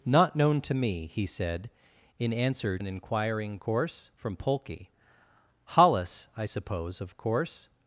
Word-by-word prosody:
"Not 155 +6 +6
known 150 -1 +4
to 140 - -2
me," 105 -12 -1
he 100 +5 -3
said, 90 +2 -4 0.5
in 120 -1 0
answer 120 -5 0
an 100 +1 -7
inquiring 105 +2 -3
course 120 - -2
from 115 -6 -6
Polke. 135 -5 -4 0.8
"Hollis, 90 -1 +5
I 110 -2 -4
suppose, 95 -4 -5
of 95 0 -10
course." 120 +9 -2
110 Hz, 135 wpm, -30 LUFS, 95-130 Hz, 0.8 s, Not